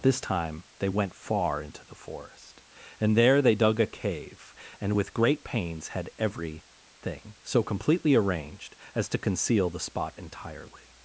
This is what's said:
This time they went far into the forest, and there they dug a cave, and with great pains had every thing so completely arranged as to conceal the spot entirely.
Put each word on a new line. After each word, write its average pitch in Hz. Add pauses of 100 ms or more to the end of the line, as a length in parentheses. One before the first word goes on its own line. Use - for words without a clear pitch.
This 131
time 80 (160)
they 98
went 98
far 80
into 76
the -
forest, - (360)
and 107
there 135
they 123
dug 110
a 107
cave, - (260)
and 101
with 101
great 123
pains 85
had 85
every 85 (360)
thing 87
so -
completely 147
arranged 92 (180)
as 117
to -
conceal 95
the 85
spot 80
entirely. 78 (120)